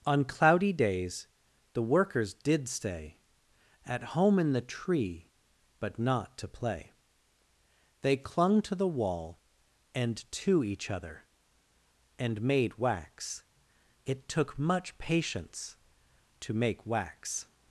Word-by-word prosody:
On 145 -1 +4
cloudy 160 +8 +6
days, 90 - 0 0.5
the 120 - 0
Workers 120 - +3
did 145 +3 +1
stay 80 -10 -5 0.7
at 125 0 -4
home 195 +3 +5
in 155 -5 +3
the 125 - +1
tree, 115 - -3 0.5
but - - -6
not 120 -3 0
to - - -8
play. - - -6 1.1
They 135 0 +4
clung 175 +9 +4
to 200 - -4
the 195 0 +2
wall 90 - -3 0.5
and 115 -3 -2
to 190 -3 +3
each 100 -2 -5
other 85 -6 -8 0.9
and 115 -4 -2
made 130 -2 +2
wax. 110 -9 -3 0.6
It 135 0 -5
took 150 -4 -1
much 180 +5 0
patience 160 - -2 0.6
to - - -6
make 110 -3 0
wax. - - -3
125 Hz, 120 wpm, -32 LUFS, 105-160 Hz, 1.1 s, cloudy